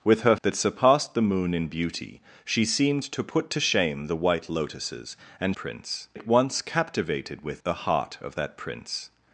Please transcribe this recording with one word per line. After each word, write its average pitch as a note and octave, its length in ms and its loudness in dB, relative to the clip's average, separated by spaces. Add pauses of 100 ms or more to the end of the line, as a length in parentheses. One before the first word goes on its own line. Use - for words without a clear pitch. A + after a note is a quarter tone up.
With A2+ 180 6
her A#2 200 8
that G2 140 0
surpassed C3 580 2
the A#2 80 2
moon F#2 320 2
in E2 140 -2
beauty, D#2+ 540 -6 (220)
she A2+ 200 0
seemed C#3+ 400 2
to - 220 -6
put - 280 -2
to D3+ 80 -2
shame D2 480 0
the E2 80 0
white E2+ 340 2
lotuses, C#2+ 680 -6 (240)
and F#2+ 180 -2
prince - 580 -10
at - 140 -14
once B2 360 2
captivated D#2+ 800 -4
with D2 220 -8
the E2+ 100 0
heart D#2 460 -2
of - 160 -8
that D2 200 -4
prince. - 540 -10 (220)